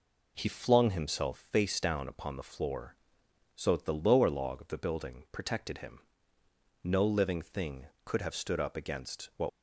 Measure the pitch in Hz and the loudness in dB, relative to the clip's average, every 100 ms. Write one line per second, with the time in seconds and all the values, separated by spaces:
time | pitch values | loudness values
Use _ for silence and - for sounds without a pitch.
0 | _ _ _ - - - - 120 120 87 | _ _ _ -6 -4 -4 6 6 6 2
1 | 76 - 69 65 - 107 101 - 87 76 | -4 -2 -4 -4 -2 0 0 0 0 -2
2 | 67 - 76 67 - - 76 65 60 _ | -4 -8 -8 -6 -10 -4 -4 -4 -8 _
3 | _ _ _ _ _ - - 85 - 78 | _ _ _ _ _ -2 0 2 0 0
4 | 92 127 101 69 65 67 69 73 87 80 | 6 6 6 2 -4 -6 -8 -4 -2 -2
5 | 65 62 - - - 113 - - 55 - | -6 -10 -12 -10 -4 -4 -6 -10 -10 -16
6 | _ _ _ _ _ _ _ _ 87 95 | _ _ _ _ _ _ _ _ 0 4
7 | 107 104 98 85 - - 82 67 71 _ | 4 4 2 0 -4 -4 -4 -6 -14 _
8 | - 110 95 - - 82 73 78 - 71 | -4 -2 -2 -6 -2 0 -2 -4 -6 -8
9 | 65 - - - 82 _ | -8 -12 -14 -6 -6 _